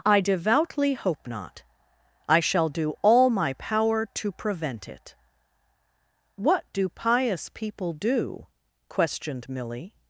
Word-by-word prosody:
"I 205 -1 +6
devoutly 265 - +2
hope 175 - -4
not. 110 -7 -10 0.6
I 155 +2 +7
shall 165 -1 +2
do 155 0 -3
all 245 +5 +7
my 170 - 0
power 220 - 0
to 205 -2 -4
prevent 160 - -5
it." - - -16 1.2
"What - - +2
do 195 -1 0
pious 230 -1 0
people 205 -6 -6
do?" 220 - -2 0.4
questioned 130 -5 -2
Milly. 130 - -8
195 Hz, 120 wpm, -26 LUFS, 155-220 Hz, 1.2 s, I